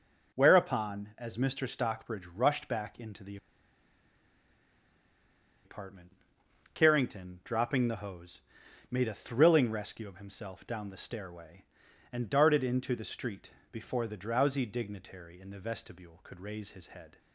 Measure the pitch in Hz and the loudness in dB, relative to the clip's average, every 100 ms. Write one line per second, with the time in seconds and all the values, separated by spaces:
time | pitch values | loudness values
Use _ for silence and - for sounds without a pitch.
0 | _ _ _ - 139 180 - 120 107 101 | _ _ _ 6 8 8 6 -2 -2 -6
1 | 104 - 117 104 131 - 123 - 117 110 | -10 -10 -8 0 -2 0 -6 -2 -2 -2
2 | - 107 90 87 131 - - 113 104 - | -6 -8 -8 2 2 2 -4 -4 -4 -10
3 | 113 101 98 101 _ _ _ _ _ _ | -12 -10 -10 -12 _ _ _ _ _ _
4 | _ _ _ _ _ _ _ _ _ _ | _ _ _ _ _ _ _ _ _ _
5 | _ _ _ _ _ _ _ - 98 95 | _ _ _ _ _ _ _ -12 -12 -14
6 | 87 _ _ _ _ _ - - 160 151 | -20 _ _ _ _ _ -20 6 6 6
7 | 127 98 92 90 - 113 120 131 120 110 | 0 -4 -12 -12 -4 0 2 2 2 0
8 | 101 90 90 - _ - - - - 123 | -8 -10 -14 -18 _ -20 -20 -20 -6 -2
9 | 113 101 - 117 165 160 120 110 101 - | -2 -4 -6 6 8 8 4 0 -6 -10
10 | 104 92 101 - 101 92 - 113 101 95 | -10 -10 -14 -10 -10 -10 -8 -6 -6 -8
11 | - 110 92 87 80 92 _ _ - _ | -8 -8 -8 -12 -16 -20 _ _ -20 _
12 | - 120 117 139 156 151 123 127 - 120 | -8 -6 2 6 6 6 4 0 0 -4
13 | 107 - 123 101 - - _ 113 - 123 | -4 -6 -6 -6 -14 -20 _ -12 -4 -4
14 | 113 98 101 117 143 135 117 120 104 101 | -4 -6 -2 2 2 0 -4 -4 -6 -8
15 | - 92 85 87 95 101 98 113 - 95 | -12 -16 -16 -14 -12 -8 -6 -6 -8 -16
16 | 87 82 - 90 98 107 101 95 - 92 | -16 -20 -16 -12 -8 -8 -8 -10 -14 -14
17 | 80 - _ | -18 -20 _